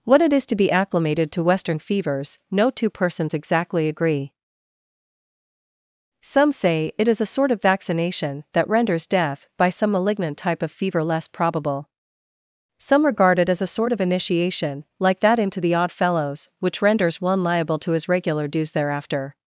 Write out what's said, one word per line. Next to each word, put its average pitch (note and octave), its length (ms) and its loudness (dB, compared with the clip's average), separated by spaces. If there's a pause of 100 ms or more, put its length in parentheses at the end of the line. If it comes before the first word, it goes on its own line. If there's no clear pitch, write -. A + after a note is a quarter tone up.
What C#4+ 200 6
it D#4 100 4
is C#4 140 0
to - 80 0
be F#3+ 160 2
acclimated E3 600 0
to E3+ 120 -4
western F3 340 0
fevers D#3 640 -4 (100)
no G#3 220 2
two A3+ 180 -2
persons E3+ 460 -2
exactly E3 520 -2
agree. D#3 460 -2 (1900)
Some D4 300 2
say D#3+ 480 0
it A3+ 80 4
is A3+ 140 2
a G#3 120 -2
sort C4+ 200 2
of G3+ 80 -2
vaccination E3+ 880 -2
that E3 160 0
renders G#3 400 0
death D#3+ 400 -2 (100)
by F3+ 120 4
some G#3 240 0
malignant F#3 440 -2
type E3+ 240 -4
of D#3+ 120 -6
fever F3+ 280 -2
less D#3+ 280 -2
probable. D3 580 -4 (920)
Some C#4+ 260 2
regard F#3+ 340 4
it F3 100 2
as F3+ 120 0
a F#3+ 60 -2
sort A#3 260 -2
of G3 80 -4
initiation, F3 840 -2 (160)
like F#3+ 220 0
that A3+ 180 4
into G3 220 -2
the E3+ 120 2
Odd F3 200 0
Fellows, D#3 560 -2 (100)
which - 220 -4
renders G3+ 400 2
one F3+ 240 0
liable E3 340 0
to E3 140 -2
his D#3+ 160 -2
regular D#3+ 400 0
dues D#3 240 -4
thereafter. C#3+ 640 -4 (160)